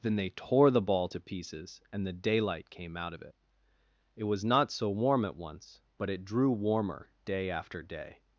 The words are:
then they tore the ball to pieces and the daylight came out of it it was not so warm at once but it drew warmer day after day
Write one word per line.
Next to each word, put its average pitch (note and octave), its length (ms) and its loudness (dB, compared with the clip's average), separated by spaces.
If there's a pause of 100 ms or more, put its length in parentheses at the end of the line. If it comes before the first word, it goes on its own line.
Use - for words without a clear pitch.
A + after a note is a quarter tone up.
then G#2+ 140 0
they G2 140 -2
tore C#3 420 6
the B2 100 4
ball F#2 260 2
to - 120 -8
pieces F2 600 -12 (100)
and G2+ 140 -4
the F#2 60 -4
daylight F#2 580 0
came E2+ 260 -12
out E2+ 180 -6
of D#2+ 100 -12
it D2+ 140 -18 (800)
it G#2+ 100 -6
was G#2 200 0
not C3 260 4
so - 180 -2
warm A#2 360 2
at F#2 100 -6
once D#2 460 -14 (160)
but G2 120 -4
it F#2+ 160 -6
drew B2 260 2
warmer G#2 600 0 (140)
day F#2+ 260 -2
after E2 320 -6
day D#2+ 360 -12 (200)